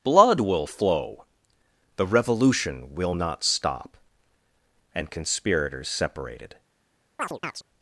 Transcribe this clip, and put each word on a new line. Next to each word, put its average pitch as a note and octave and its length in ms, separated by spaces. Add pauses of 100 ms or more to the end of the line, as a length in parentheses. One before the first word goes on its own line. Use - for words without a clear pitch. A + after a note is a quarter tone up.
Blood F#3+ 380
will F#2 260
flow! E2 600 (720)
The F#2+ 100
revolution G#2+ 880
will F2 200
not E2+ 300
stop!" - 540 (960)
And D#2+ 160
conspirators D2+ 800
separated. B1+ 680 (1200)